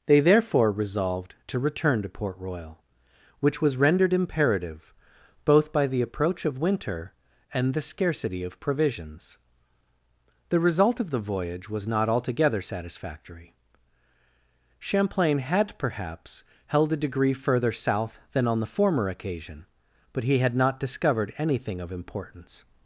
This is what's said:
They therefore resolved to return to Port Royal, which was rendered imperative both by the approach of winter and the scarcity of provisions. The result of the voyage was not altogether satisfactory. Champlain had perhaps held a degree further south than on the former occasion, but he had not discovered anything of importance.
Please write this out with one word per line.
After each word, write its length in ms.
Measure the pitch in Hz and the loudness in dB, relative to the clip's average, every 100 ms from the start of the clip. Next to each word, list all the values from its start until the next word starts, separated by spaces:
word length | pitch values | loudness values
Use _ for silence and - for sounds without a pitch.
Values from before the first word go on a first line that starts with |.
| - | 6
They 120 | 147 | 6
therefore 520 | 147 220 220 139 110 | 8 4 4 4 4
resolved 640 | 101 104 101 92 92 92 - - | 2 -2 0 -2 -2 -6 -18 -8
to 120 | 127 | -4
return 420 | 143 151 156 117 | -4 0 0 0
to 80 | 98 | -2
Port 280 | - 101 92 | -6 -6 -6
Royal, 440 | 92 90 80 78 _ _ _ _ _ _ | -8 -8 -10 -18 _ _ _ _ _ _
which 220 | 147 - | 0 2
was 160 | 151 127 | 0 4
rendered 360 | 143 180 185 | 4 4 2
imperative 800 | 180 180 160 143 98 85 78 _ _ _ _ _ _ | 2 0 0 2 2 -4 -12 _ _ _ _ _ _
both 300 | - 151 151 | 4 4 4
by 140 | 147 139 | -2 0
the 140 | 127 | 0
approach 440 | 120 - 156 185 | -2 0 -2 0
of 140 | 160 131 | -4 -2
winter 540 | 170 196 - 85 85 _ _ _ _ | -2 -2 -4 -6 -10 _ _ _ _
and 200 | 131 127 | -2 0
the 80 | 147 | 0
scarcity 640 | - - 185 151 104 92 | -6 -2 -2 0 -4 -4
of 160 | 90 - | -6 -6
provisions. 760 | - 139 151 - 78 78 - - _ _ _ _ _ _ _ _ _ _ _ | -4 0 0 -2 -12 -14 -18 -20 _ _ _ _ _ _ _ _ _ _ _
The 100 | 170 | 2
result 400 | 170 165 202 240 | 2 4 2 2
of 100 | 185 | -4
the 100 | 131 | -4
voyage 500 | 104 95 87 90 98 | -2 -4 -4 -8 -6
was 180 | 107 101 | -6 -2
not 220 | 113 110 | 0 2
altogether 520 | 120 123 120 156 104 | 2 0 0 0 0
satisfactory. 960 | - 92 85 - 92 76 - 82 87 _ _ _ _ _ _ _ _ _ _ _ _ _ | -6 -8 -10 -10 -12 -12 -16 -20 -20 _ _ _ _ _ _ _ _ _ _ _ _ _
Champlain 600 | - 196 196 - 165 143 | -2 0 0 2 2 2
had 380 | 127 185 208 - | 0 0 0 -2
perhaps 680 | 123 - 87 82 - - _ _ _ | -6 -4 -8 -10 -12 -14 _ _ _
held 260 | 147 156 | 2 2
a 40 | 151 | 0
degree 360 | 143 135 135 | -2 2 2
further 380 | 131 - 123 117 | 2 2 2 2
south 480 | 107 - 104 110 - _ | 0 -2 -2 -4 -10 _
than 140 | 139 123 | 0 2
on 120 | 113 | 0
the 80 | 110 | -2
former 420 | - 202 147 98 | 0 2 2 -2
occasion, 560 | 92 101 85 - 76 - _ _ _ _ | -4 -8 -8 -10 -16 -20 _ _ _ _
but 100 | - | -4
he 160 | 117 135 | 0 2
had 160 | 127 | 2
not 240 | 120 131 131 | 2 0 0
discovered 540 | 131 - 160 113 101 - | -6 0 0 0 -2 -4
anything 420 | 156 131 - 90 | -2 -2 -4 -8
of 120 | 87 | -8
importance. 720 | 92 - 104 - 87 82 - _ _ | -8 -8 -10 -10 -16 -16 -18 _ _